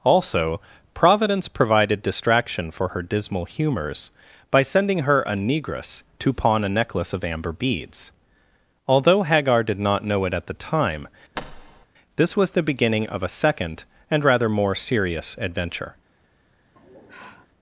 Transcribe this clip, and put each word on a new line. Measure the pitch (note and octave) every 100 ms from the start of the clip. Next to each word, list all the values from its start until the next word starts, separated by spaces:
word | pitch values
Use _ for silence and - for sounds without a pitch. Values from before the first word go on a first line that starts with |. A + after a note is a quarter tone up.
Also, | B2+ F3 - F#2 D#2+ E2 - - _
Providence | - E3+ G#3 G#3+ G3 -
provided | - A#2 G#2+ G#2 G#2
distraction | G2+ - - A#2 - - E2+
for | - F#2
her | F#2
dismal | F2 G#2+ - F#2+
humors | E2+ - D#3 A2 D2+ D2 - _ - - _
by | C3+
sending | C3+ F#3+ G3+ F#3
her | C#3 C#3
a | -
negress | G#2 G2+ D3+ C#3+ C2 - - _ _
to | C3+
pawn | C3 A#2 G#2+
a | G2+
necklace | G2+ A2+ F#2 F2
of | F#2+
amber | F2 D#2+ E2+
beads. | D#2+ C3 F#2 - - - _ _ _ _ _ _ _ -
Although | C3+ C3+ G3
Hagar | D#3 D#3 C3+ A#2
did | A2+ G2
not | G2+ G2+
know | G#2 G2+
it | F#2+
at | F2 -
the |
time, | - - D#3+ A#2 D2+ - _ _ - - - - - _ _ _ -
this | E3+ -
was | F#3
the | F3+
beginning | D3+ C3 A#2 A2 A2
of | G2
a | F#2
second | - D3+ - E2+ D#2 - _ _
and | D#3
rather | C#3+ B2 A2+
more | G#2+ G2+ F#2+
serious | - A#2 F#2 D#2+ - -
adventure. | G2 F2 E2+ - - _ _ _ _ _ _ _ _ _ - - - - - - _ _